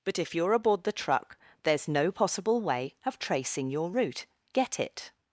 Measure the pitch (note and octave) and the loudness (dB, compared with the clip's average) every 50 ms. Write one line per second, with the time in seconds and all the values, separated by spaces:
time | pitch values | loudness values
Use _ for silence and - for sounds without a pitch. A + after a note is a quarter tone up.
0 | _ G3 - - E3 - - E3 E3+ F#3+ A3 A#3 A3 A3+ G#3 F#3 - G#3 G#3 - | _ -4 -2 -2 -4 -2 -2 0 2 2 2 4 4 4 2 4 0 -4 -4 -2
1 | - - C#3 - - _ - _ _ - - _ - D#3+ D3+ D3 - - D3 C#3+ | 0 2 2 2 0 _ -20 _ _ -20 -20 _ 0 2 2 2 0 0 2 2
2 | D3 F3+ F#3+ - G#3+ F3+ - - F3+ A3 A#3 A#3+ G#3+ E3 B2+ B2 B2+ C#3 _ _ | 2 2 2 2 2 2 2 -2 0 0 0 2 2 0 -2 -2 -2 -6 _ _
3 | - B3+ - _ - - F3+ C3+ C3 - - D3 C3+ C3 C3+ D3+ E3 F3 F#3 B3+ | -6 -6 -6 _ -4 -2 -2 -2 -2 -2 -4 -4 -4 -2 -2 -2 -4 -2 0 0
4 | B3 C#3+ A#2+ - - _ _ _ _ _ - C4 C4 - - - A#2+ - _ - | -2 -2 -4 -8 -14 _ _ _ _ _ -2 -2 0 0 -2 -4 -4 -4 _ -14
5 | - - _ _ _ _ | -16 -16 _ _ _ _